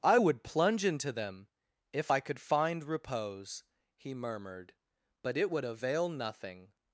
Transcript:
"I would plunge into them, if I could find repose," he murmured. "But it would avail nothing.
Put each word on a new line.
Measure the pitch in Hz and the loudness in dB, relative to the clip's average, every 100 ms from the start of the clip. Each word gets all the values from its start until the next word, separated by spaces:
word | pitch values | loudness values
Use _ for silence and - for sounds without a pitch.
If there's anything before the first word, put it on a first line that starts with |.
"I | 160 240 | 8 8
would | 185 131 | 6 2
plunge | - 156 180 226 190 | -2 4 4 4 0
into | 151 143 | 0 -4
them, | 113 101 95 98 _ _ _ _ | -4 -6 -10 -18 _ _ _ _
if | 135 - | -6 0
I | 139 | 0
could | - 135 | 0 -10
find | - 147 160 170 | 0 2 2 -2
repose," | 147 156 - 123 104 98 98 - _ _ _ | -4 -6 -4 -6 -4 -8 -12 -14 _ _ _
he | _ 139 | _ -12
murmured. | 131 120 110 98 92 90 _ _ _ _ _ | -8 -6 -6 -8 -12 -14 _ _ _ _ _
"But | 127 131 | -4 0
it | 190 | 0
would | 160 | 0
avail | 123 110 127 156 175 | -2 -4 0 0 0
nothing. | 151 113 - 95 92 95 _ _ | -2 -6 -6 -12 -12 -20 _ _